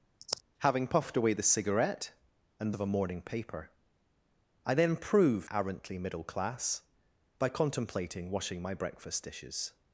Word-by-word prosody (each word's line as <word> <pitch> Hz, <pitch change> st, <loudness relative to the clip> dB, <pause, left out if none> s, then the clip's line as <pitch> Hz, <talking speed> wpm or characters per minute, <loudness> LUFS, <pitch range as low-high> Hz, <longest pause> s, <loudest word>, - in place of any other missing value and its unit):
Having 130 Hz, -2 st, +3 dB
puffed 165 Hz, -6 st, +1 dB
away 115 Hz, -3 st, +5 dB
the 105 Hz, -, -4 dB
cigarette 105 Hz, -1 st, +4 dB, 0.4 s
and 110 Hz, -1 st, -2 dB
of -, -, -7 dB
a 100 Hz, -, 0 dB
morning 95 Hz, -3 st, -1 dB
paper 115 Hz, -1 st, -8 dB, 0.9 s
I 130 Hz, -, +3 dB
then 165 Hz, +2 st, +5 dB
prove 160 Hz, -, +4 dB
arrantly 95 Hz, -2 st, -4 dB
middle 90 Hz, -3 st, -6 dB
class -, -, -1 dB, 0.6 s
by 130 Hz, -, +2 dB
contemplating 100 Hz, -, -2 dB
washing 95 Hz, -2 st, -3 dB
my 95 Hz, +2 st, -4 dB
breakfast -, -, -4 dB
dishes. -, -, -6 dB
105 Hz, 135 wpm, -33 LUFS, 95-130 Hz, 0.9 s, away